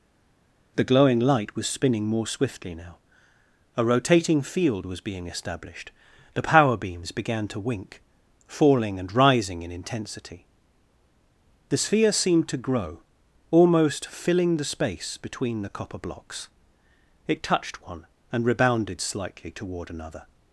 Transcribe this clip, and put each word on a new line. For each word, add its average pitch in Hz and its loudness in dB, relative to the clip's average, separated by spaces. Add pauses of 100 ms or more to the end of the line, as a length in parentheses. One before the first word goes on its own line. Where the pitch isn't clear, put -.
(760)
The 131 2
glowing 127 6
light 120 0
was 107 -6
spinning 110 0
more 110 -2
swiftly - -6
now. 85 -16 (800)
A 120 2
rotating 156 4
field 131 -2
was 92 -8
being 92 -8
established. - -10 (420)
The - -4
power 147 6
beams 87 -8
began 110 -4
to 110 -8
wink, 104 -8 (440)
falling 113 2
and 92 -8
rising 110 4
in 85 -10
intensity. 90 -12 (1200)
The 143 0
sphere 214 2
seemed 170 2
to 151 -4
grow, 107 -4 (480)
almost 165 4
filling 175 0
the 170 -4
space - -6
between 117 -6
the 101 -6
copper - -10
blocks. - -12 (760)
It - -4
touched - -4
one 85 -14 (240)
and 120 -2
rebounded 117 2
slightly - -8
toward 90 -10
another. 80 -12 (260)